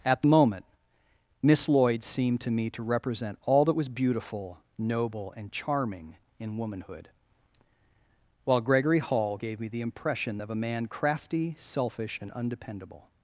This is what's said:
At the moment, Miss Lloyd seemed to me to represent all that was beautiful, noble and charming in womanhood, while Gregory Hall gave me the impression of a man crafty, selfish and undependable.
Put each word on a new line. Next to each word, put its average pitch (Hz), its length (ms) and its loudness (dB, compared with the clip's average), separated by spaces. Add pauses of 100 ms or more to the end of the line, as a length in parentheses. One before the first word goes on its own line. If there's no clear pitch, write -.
At 131 200 2
the 147 40 6
moment, 147 400 6 (760)
Miss 147 240 6
Lloyd 123 380 4
seemed 123 360 0
to 123 100 -4
me 113 200 0
to 120 120 -10
represent 117 600 -4
all 139 220 6
that 156 100 2
was 151 140 -2
beautiful, 113 720 -2 (180)
noble 113 580 -4
and 104 160 -12
charming 98 640 -4 (240)
in 110 180 -8
womanhood, 95 520 -8 (1400)
while 127 160 4
Gregory 135 380 2
Hall 107 380 -2
gave 110 240 -8
me 113 100 -8
the 117 120 -6
impression 117 640 -6
of 107 100 -10
a 110 40 -4
man 117 320 -4
crafty, 156 720 -2
selfish 113 600 -6
and 101 120 -10
undependable. 101 760 -8 (160)